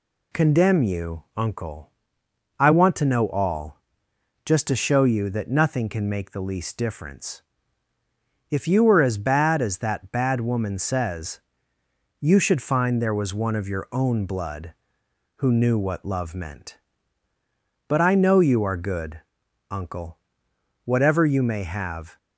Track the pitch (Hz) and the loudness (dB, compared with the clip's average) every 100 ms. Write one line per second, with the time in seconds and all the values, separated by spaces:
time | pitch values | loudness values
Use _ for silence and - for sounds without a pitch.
0 | _ _ _ - 156 151 190 185 113 87 | _ _ _ 0 2 4 4 4 2 -2
1 | 85 82 _ - 110 - 82 76 - _ | -6 -8 _ -4 -4 -4 -10 -12 -18 _
2 | _ _ _ _ _ _ 143 160 185 - | _ _ _ _ _ _ 4 6 4 2
3 | 143 123 110 98 95 78 76 - _ _ | 0 2 0 0 -2 -4 -10 -16 _ _
4 | _ _ _ _ - 156 - 127 - 139 | _ _ _ _ 0 0 2 -2 2 4
5 | 131 107 101 104 92 139 160 131 110 110 | 4 2 -2 -4 -2 0 0 0 -4 -4
6 | 104 101 95 98 95 95 - - 117 - | -2 -4 -6 -8 -6 -6 -8 -6 -6 -6
7 | 73 69 - - _ _ _ _ _ _ | -16 -14 -16 -16 _ _ _ _ _ _
8 | _ _ _ _ _ 143 - 202 226 190 | _ _ _ _ _ -4 2 4 6 6
9 | 131 104 107 139 156 160 113 90 110 101 | 4 0 0 2 2 0 -2 -2 -4 -4
10 | 92 120 127 127 117 120 107 98 - 131 | -6 -4 -2 -2 -2 -2 -4 -4 -4 -2
11 | 110 85 80 - _ _ _ _ _ _ | -4 -6 -10 -14 _ _ _ _ _ _
12 | _ _ 143 196 - 151 - 131 123 120 | _ _ 2 4 4 -2 0 0 0 0
13 | 113 104 101 101 113 107 98 98 - 131 | 0 -2 -2 -2 -2 -2 -4 -6 -4 -2
14 | 131 117 95 95 82 76 80 _ _ _ | 0 0 -2 -4 -6 -8 -12 _ _ _
15 | _ _ _ _ 131 117 120 113 95 87 | _ _ _ _ 0 2 2 0 -2 -6
16 | 95 92 85 90 80 65 - - _ _ | -4 -4 -4 -8 -10 -12 -20 -20 _ _
17 | _ _ _ _ _ _ _ _ _ 151 | _ _ _ _ _ _ _ _ _ 0
18 | 175 196 185 190 160 120 101 92 95 87 | 2 4 4 4 4 2 0 -4 -4 -6
19 | 78 80 _ _ _ _ _ 98 90 90 | -6 -12 _ _ _ _ _ -10 -8 -10
20 | 82 - _ _ _ _ _ _ - 123 | -12 -16 _ _ _ _ _ _ -2 2
21 | 143 156 160 135 123 107 90 101 92 82 | 4 4 2 2 0 -2 -6 -6 -6 -8
22 | 82 - _ | -12 -20 _